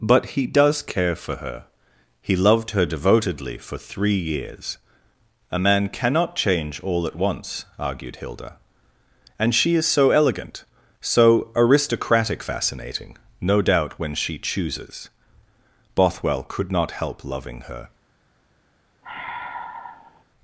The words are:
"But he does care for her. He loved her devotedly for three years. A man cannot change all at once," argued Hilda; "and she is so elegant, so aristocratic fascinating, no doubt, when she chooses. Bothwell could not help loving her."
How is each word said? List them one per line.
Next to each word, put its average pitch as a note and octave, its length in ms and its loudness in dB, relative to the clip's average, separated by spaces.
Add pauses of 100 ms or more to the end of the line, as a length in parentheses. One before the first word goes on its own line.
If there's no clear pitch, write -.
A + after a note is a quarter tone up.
"But B2 300 4
he C3 160 -2
does C#3+ 340 4
care F2 340 0
for C#2+ 220 -8
her. B1 280 -10 (580)
He G2 120 0
loved A2 360 2
her G2 140 2
devotedly D#2 720 0
for - 200 -10
three G2+ 400 -2
years. D2 640 -6 (720)
A F2+ 80 -2
man G2+ 300 2
cannot D3 460 -2
change D#2 440 -2
all F2 260 -2
at - 100 -4
once," F2 500 -4 (120)
argued C2+ 380 -6
Hilda; A#1+ 420 -12 (800)
"and A#2 160 2
she E3+ 220 2
is D#3 120 2
so C3+ 240 6
elegant, B2 520 2 (380)
so A#2 540 6
aristocratic A#2 880 2
fascinating, A#1+ 760 -8 (240)
no G2+ 200 4
doubt, E2+ 380 2
when D2+ 160 -4
she D2+ 240 -6
chooses. - 680 -6 (840)
Bothwell E2 480 2
could - 280 -6
not F2 220 0
help C#2+ 320 -8
loving C2+ 380 -8
her." A#1 260 -12 (2500)